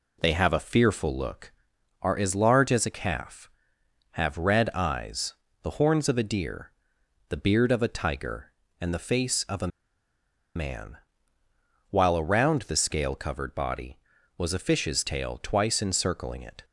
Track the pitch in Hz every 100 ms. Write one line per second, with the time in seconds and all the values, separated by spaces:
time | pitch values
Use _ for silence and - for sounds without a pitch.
0 | _ _ 85 82 90 78 - 117 117 -
1 | 80 65 64 - - _ _ _ _ _
2 | 92 92 98 101 110 131 131 120 110 -
3 | - - - - - _ _ _ _ _
4 | _ - 78 73 87 107 113 - 87 64
5 | 55 58 - _ _ _ - - 151 156
6 | 143 123 104 104 71 - - _ _ _
7 | _ _ _ 76 98 107 120 120 113 -
8 | 85 65 64 57 - _ _ _ 87 85
9 | - 123 127 - - 98 90 _ _ _
10 | _ _ _ _ _ 87 71 82 52 -
11 | _ _ _ _ _ _ _ _ _ 98
12 | 90 85 78 104 143 151 - 76 - 80
13 | 69 67 76 69 67 - 65 64 64 -
14 | _ _ _ - 85 92 - 160 - 69
15 | - 71 64 64 - 104 110 - 101 95
16 | 92 - 62 64 60 - -